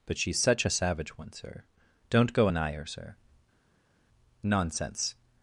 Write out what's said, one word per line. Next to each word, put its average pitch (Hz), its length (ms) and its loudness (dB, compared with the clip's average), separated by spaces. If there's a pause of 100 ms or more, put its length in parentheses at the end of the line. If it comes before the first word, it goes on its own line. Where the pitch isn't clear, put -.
"But - 120 -4
she's - 220 -2
such - 260 2
a 104 40 2
savage 85 480 -2
one, - 140 -14
sir. - 340 -14 (440)
Don't 120 240 4
go 110 140 6
anigh 82 280 2
her, 73 120 -8
sir." - 300 -12 (1300)
"Nonsense!" - 720 -2 (260)